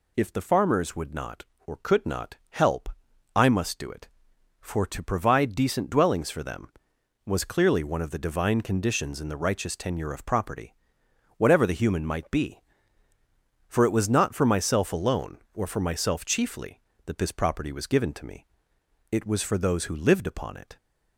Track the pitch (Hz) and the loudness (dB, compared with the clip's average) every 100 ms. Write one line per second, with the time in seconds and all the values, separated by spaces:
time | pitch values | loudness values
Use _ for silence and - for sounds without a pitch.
0 | _ - 107 101 - 180 202 104 82 - | _ -4 -2 -4 2 2 4 2 0 -6
1 | 73 73 60 - - _ - 71 - 208 | -6 -6 -8 -12 -20 _ -14 -12 0 0
2 | - 64 58 - _ - 143 65 - - | 2 -6 -8 -16 _ 2 2 2 -8 -12
3 | _ _ _ 98 127 104 82 - 65 - | _ _ _ 4 4 4 0 -8 -12 -14
4 | - _ _ _ _ _ - 107 95 - | -20 _ _ _ _ _ -6 -2 -2 -4
5 | 87 92 110 131 139 95 131 - 76 135 | -4 0 4 4 2 0 0 0 0 2
6 | 175 95 76 - 65 50 50 _ _ _ | 2 2 -4 -8 -10 -10 -14 _ _ _
7 | _ _ - 95 - - 185 107 73 82 | _ _ -2 -2 0 2 2 2 0 -4
8 | 80 76 82 80 92 110 - 95 107 - | -4 -4 -4 0 2 0 0 -2 0 -2
9 | 71 71 76 73 87 98 - - 98 85 | -6 -8 -8 -2 -2 -2 -6 -8 -6 -4
10 | 76 69 - 117 - 62 57 _ _ _ | -4 -8 -2 -2 -2 -12 -14 _ _ _
11 | _ _ _ _ 113 170 104 85 113 87 | _ _ _ _ 6 6 6 4 2 2
12 | 78 80 - 147 127 - _ _ _ _ | -2 -4 -2 -2 -2 -8 _ _ _ _
13 | _ _ _ _ _ _ _ - 117 110 | _ _ _ _ _ _ _ 4 4 4
14 | 101 135 190 - 131 101 - 113 92 85 | 4 4 2 2 2 4 2 0 0 -2
15 | 104 117 53 50 _ - 95 107 87 82 | 0 0 -4 -14 _ -8 -6 -2 -2 -2
16 | - 82 - - 240 - 58 - _ _ | -2 -2 -4 -2 -2 -6 -14 -16 _ _
17 | - 87 90 - 82 78 73 69 - 135 | -12 -4 -4 0 -2 0 -8 -8 -2 0
18 | 90 71 62 50 _ _ _ _ _ _ | 0 -6 -14 -16 _ _ _ _ _ _
19 | _ 110 104 107 - 98 92 87 - 80 | _ -2 0 -2 0 0 2 0 -2 0
20 | 92 190 90 - 57 50 - - _ _ | 4 4 2 -8 -10 -12 -20 -20 _ _
21 | _ | _